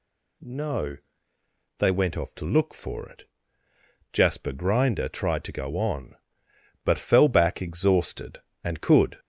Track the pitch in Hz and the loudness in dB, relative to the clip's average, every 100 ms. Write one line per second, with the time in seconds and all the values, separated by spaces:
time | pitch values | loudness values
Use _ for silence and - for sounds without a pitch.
0 | _ _ _ _ 120 131 151 120 73 71 | _ _ _ _ -10 -6 -4 -2 -4 -6
1 | _ _ _ _ _ _ _ _ 101 92 | _ _ _ _ _ _ _ _ 0 2
2 | 90 78 71 - 80 135 151 - - 58 | 0 -2 -8 -6 0 0 -2 -10 -8 -8
3 | - - - _ _ _ _ _ _ _ | -10 -16 -20 _ _ _ _ _ _ _
4 | _ - 90 - 71 67 90 113 135 82 | _ 2 2 0 -8 -4 -2 2 0 0
5 | 67 - 90 78 - 71 69 82 107 73 | -4 -4 -2 -2 -4 -8 -6 -4 -2 -4
6 | 62 - _ _ _ _ _ _ - 82 | -8 -20 _ _ _ _ _ _ -2 -2
7 | - 120 143 95 85 - 90 85 98 92 | 4 4 6 4 2 -2 -8 -2 2 2
8 | - - - - _ _ 87 82 - 143 | 0 -8 -12 -14 _ _ -6 -6 4 4
9 | 78 - | 4 -4